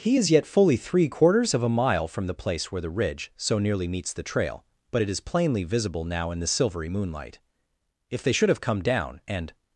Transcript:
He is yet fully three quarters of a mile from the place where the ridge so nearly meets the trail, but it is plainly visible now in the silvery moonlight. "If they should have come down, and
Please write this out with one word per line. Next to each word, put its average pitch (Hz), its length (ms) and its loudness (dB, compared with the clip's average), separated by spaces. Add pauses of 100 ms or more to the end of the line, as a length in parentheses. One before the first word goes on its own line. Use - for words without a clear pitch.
He 254 160 2
is 202 140 2
yet 151 160 6
fully 175 320 6
three 175 320 2
quarters 202 440 4
of 123 80 2
a 117 140 0
mile 104 320 2
from 98 180 -6
the 90 140 -6
place - 320 -4
where 95 80 -4
the 82 80 -6
ridge 82 480 -4
so - 220 -2
nearly 104 280 0
meets 90 280 -6
the 82 80 -8
trail, 78 420 -4 (280)
but 117 100 0
it 101 100 0
is 92 80 -4
plainly 151 460 -2
visible 87 400 -4
now 85 260 -4
in 85 80 -6
the 85 80 -4
silvery 85 420 -2
moonlight. 82 520 -6 (720)
"If 127 100 -6
they 127 100 2
should 208 180 2
have 170 120 2
come 101 220 -2
down, 76 440 -2
and 87 280 -6 (200)